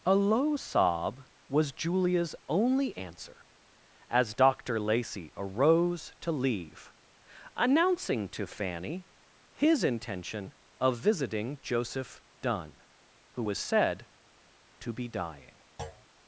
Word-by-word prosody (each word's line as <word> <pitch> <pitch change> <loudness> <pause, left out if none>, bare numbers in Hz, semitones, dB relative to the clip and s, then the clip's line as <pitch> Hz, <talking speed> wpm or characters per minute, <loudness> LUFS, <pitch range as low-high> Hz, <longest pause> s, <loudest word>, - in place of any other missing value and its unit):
A 190 +2 +5
low 220 +10 +3
sob 125 - 0 0.2
was 145 +1 +2
Julia's 175 +1 0
only 255 - +2
answer 90 -2 -12 0.6
as 120 -3 +3
Doctor 130 -2 +4
Lacey 105 -5 -2
arose 160 - +2
to 170 - -2
leave, 125 - -3 0.6
announcing 300 - +3
to - - -6
Fanny 105 - -6 0.4
his 305 -3 +3
intention 105 -4 -3 0.2
of 130 -2 +3
visiting 135 - 0
Joseph 120 +1 -4 0.2
Dunn, 100 - -3 0.5
who 120 - -4
was 105 -4 -2
said - - +1 0.7
to 115 - -6
be 120 +1 -6
dying. 85 - -8
125 Hz, 105 wpm, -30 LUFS, 105-175 Hz, 0.7 s, A